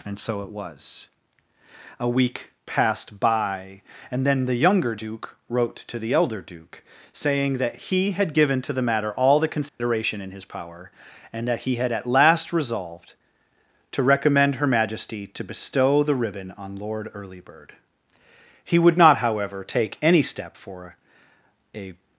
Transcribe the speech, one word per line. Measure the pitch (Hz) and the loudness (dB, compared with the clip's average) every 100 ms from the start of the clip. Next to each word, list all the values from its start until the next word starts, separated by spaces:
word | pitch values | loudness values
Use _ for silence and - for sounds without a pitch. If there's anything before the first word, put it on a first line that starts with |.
And | 104 101 | -10 -6
so | - 104 | -4 -4
it | 98 | -6
was. | 101 90 69 - - - _ _ _ _ _ _ - - - | -10 -10 -12 -12 -12 -14 _ _ _ _ _ _ -20 -20 -4
A | 123 | 0
week | 123 123 - - _ | 2 0 -2 -18 _
passed | - - 117 107 - 101 | -4 0 2 0 -8 -2
by, | 117 113 101 95 95 98 _ - - | 0 2 -2 -4 -10 -18 _ -20 -8
and | 127 | -2
then | 135 135 | 0 0
the | 127 | 0
younger | 123 160 202 123 | 4 4 4 0
Duke | 107 110 110 - _ _ | -4 -8 -10 -12 _ _
wrote | 120 120 - - | 0 0 -4 -10
to | 117 | -8
the | 113 | -2
elder | 143 160 107 | 0 0 -2
Duke | 82 85 80 - _ - - | -10 -16 -18 -20 _ -20 -20
saying | - 147 139 139 131 | -4 -2 0 0 0
that | 123 | -2
he | - - 185 196 | -4 -2 0 0
had | 185 185 | 0 0
given | 151 147 131 | 4 4 2
to | 127 | -2
the | 131 | -2
matter | 123 110 107 | 0 0 -2
all | 104 131 147 | 2 4 4
the | 156 | 2
consideration | 156 139 _ 120 113 110 104 | -2 -6 _ -2 0 -2 -6
in | 98 | -10
his | 95 | -12
power, | - 95 85 85 95 _ - - - | -12 -12 -12 -14 -18 _ -20 -20 -12
and | 113 117 | -6 -2
that | 117 | -2
he | 131 120 | 0 0
had | 123 | 0
at | 113 123 | -2 0
last | 131 151 165 - | 4 6 4 -2
resolved | 170 127 110 87 85 - _ _ _ _ _ _ _ _ | -4 -2 -4 -6 -12 -18 _ _ _ _ _ _ _ _
to | - | 0
recommend | 127 139 147 143 139 127 | 4 4 4 4 4 2
her | 143 | 2
Majesty | 117 110 110 - 107 101 | 2 0 -4 -8 -10 -10
to | - | -10
bestow | 95 104 - 139 131 143 | -8 -8 -4 2 4 4
the | 147 135 | 2 0
ribbon | 110 95 92 95 | -2 -4 -12 -12
on | 98 98 | -10 -8
Lord | 104 110 104 | -6 -6 -8
Earlybird. | 104 98 92 87 80 - - _ _ _ _ _ _ _ _ - | -12 -12 -14 -18 -20 -20 -20 _ _ _ _ _ _ _ _ 0
He | 170 | 6
would | 170 160 | 6 8
not, | 165 120 | 8 8
however, | 117 107 101 98 | 2 0 -2 -6
take | 95 131 110 - | -4 -2 -2 0
any | 156 175 | 4 4
step | - - 87 - | 2 -6 -12 -14
for | - 92 90 - _ _ _ _ _ _ _ | -16 -14 -14 -18 _ _ _ _ _ _ _
a | 113 98 87 _ | -12 -12 -14 _